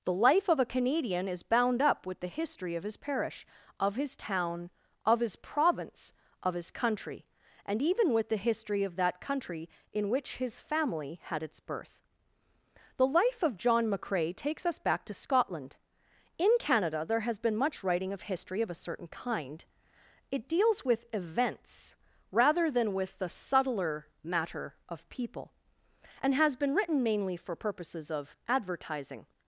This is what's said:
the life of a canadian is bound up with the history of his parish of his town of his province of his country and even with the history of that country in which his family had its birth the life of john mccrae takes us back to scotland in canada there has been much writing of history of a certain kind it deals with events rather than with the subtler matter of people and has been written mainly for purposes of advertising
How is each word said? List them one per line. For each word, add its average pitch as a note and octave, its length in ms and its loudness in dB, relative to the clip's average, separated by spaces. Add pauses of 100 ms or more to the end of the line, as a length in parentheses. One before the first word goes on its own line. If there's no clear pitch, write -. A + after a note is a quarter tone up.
the F#3 100 0
life B3+ 360 4
of D4+ 100 6
a B3+ 60 4
canadian B3 600 0
is F3+ 160 -4
bound B3 360 2
up C4+ 280 2
with F#3 140 -6
the F3+ 60 -4
history F3+ 480 -4
of E3 80 -4
his G#3 140 -2
parish G#3+ 480 -4 (340)
of G3+ 160 2
his C#4 200 -2
town F3 560 -4 (340)
of A3+ 140 6
his A3+ 160 0
province - 800 0 (280)
of F3+ 140 0
his F3 160 -2
country G#3 540 -2 (420)
and A3 160 0
even F4 280 4
with A3+ 180 2
the A3 80 0
history G#3 460 0
of F#3 120 -4
that F3+ 260 0
country F3+ 480 -6 (240)
in G#3 160 0
which C4 280 -2
his B3+ 220 -2
family F3 680 -4
had D3+ 180 -4
its - 160 -10
birth - 400 -8 (1000)
the C4 80 6
life F4 380 2
of B3+ 140 0
john A#3 280 2
mccrae F#3+ 500 -2
takes - 300 -4
us F4 140 0
back E3+ 260 0
to - 80 -8
scotland E3+ 600 -2 (640)
in F#4 100 4 (100)
canada E3 480 0
there A3 140 0
has G#3+ 160 -2
been A3 180 0
much B3 280 -2
writing F#3 280 0
of G3 120 -8
history G3 400 -4
of F#3+ 80 -4
a E3 100 -2
certain - 260 -6
kind D#3+ 580 -6 (680)
it C4 180 -4
deals G4 340 2
with A#3+ 300 0
events F#3 840 -2 (360)
rather D4+ 400 4
than A#3 220 2
with F#3+ 260 -4
the F3+ 100 -2
subtler G#3 800 2 (160)
matter D#3+ 500 -4 (160)
of - 200 -10
people - 420 -8 (680)
and C4+ 140 2
has D4 200 2
been C#4 180 -2
written D4+ 300 2
mainly G#3 320 0
for E3+ 220 -8
purposes E3+ 520 -4
of D3 280 -4 (100)
advertising E3+ 800 -4 (220)